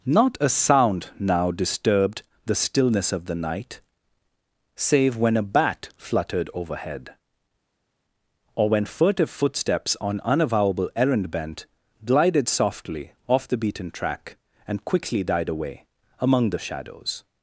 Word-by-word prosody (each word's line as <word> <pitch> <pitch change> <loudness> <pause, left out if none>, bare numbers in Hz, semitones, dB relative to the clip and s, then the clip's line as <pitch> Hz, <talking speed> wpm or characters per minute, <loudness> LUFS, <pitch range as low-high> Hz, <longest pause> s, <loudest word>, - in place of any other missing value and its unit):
Not 230 - +4
a 145 - +4
sound 125 - +4
now 90 -2 +1
disturbed 100 +4 +1 0.2
the - - -1
stillness 115 -9 +2
of 90 -3 -4
the 85 -2 -5
night 80 -1 -7 0.9
save 135 -3 +3
when 115 0 +2
a 110 - +1
bat 100 - 0
fluttered - - -3
overhead, 90 -2 -8 1.4
or 105 - +2
when 105 -1 +1
furtive 170 0 +2
footsteps 140 0 0
on 100 0 -3
unavowable 110 - +1
errand 125 -7 +1
bent 80 -1 -7 0.4
glided 145 +2 +3
softly - - -1
off 130 +2 +2
the 125 - -1
beaten 105 -5 -5
track - - -7 0.3
and 105 0 -5
quickly 125 - -1
died 85 -2 -1
away 80 -3 -6 0.3
among 125 -3 +3
the 90 - -3
shadows. - - -7
110 Hz, 125 wpm, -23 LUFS, 95-130 Hz, 1.4 s, Not